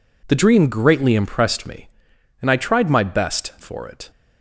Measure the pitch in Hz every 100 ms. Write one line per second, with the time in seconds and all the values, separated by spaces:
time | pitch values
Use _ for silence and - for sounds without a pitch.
0 | _ _ - 139 208 233 147 107 127 147
1 | 131 110 98 - 113 - - - - _
2 | _ _ _ _ 127 131 - 226 190 131
3 | 98 98 87 - - _ - - 57 -
4 | - _ _ _